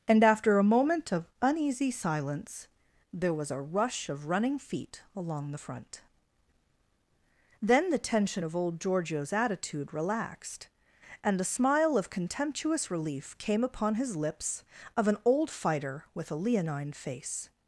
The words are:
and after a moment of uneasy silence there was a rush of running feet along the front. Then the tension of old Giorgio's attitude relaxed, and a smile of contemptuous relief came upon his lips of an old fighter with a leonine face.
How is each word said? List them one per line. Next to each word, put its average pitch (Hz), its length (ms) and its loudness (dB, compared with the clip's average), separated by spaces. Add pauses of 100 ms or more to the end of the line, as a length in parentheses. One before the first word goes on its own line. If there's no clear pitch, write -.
and 220 160 8
after 214 360 6
a 202 40 6
moment 277 480 4
of 170 160 -2 (140)
uneasy 277 500 0
silence 147 760 -6 (460)
there 175 200 0
was 151 180 -4
a 135 100 -6
rush 190 480 -2
of 147 180 -6
running 220 300 0
feet - 440 -8 (140)
along 156 360 -6
the 147 60 -8
front. - 480 -14 (1600)
Then 269 300 4
the 247 80 2
tension 202 460 0
of 160 140 -4
old 175 240 0
Giorgio's 165 520 -2
attitude 196 600 -4
relaxed, 175 760 -6 (540)
and 196 180 0
a 185 140 -2
smile 285 460 4
of - 120 0
contemptuous 294 800 -2
relief 156 480 -6
came 214 260 0
upon 214 320 -2
his 240 200 -2
lips - 480 -4 (320)
of 220 100 2
an 208 200 4
old 277 240 4
fighter 143 640 -4
with - 180 -8
a 151 40 -4
leonine 160 580 0
face. - 560 -10 (180)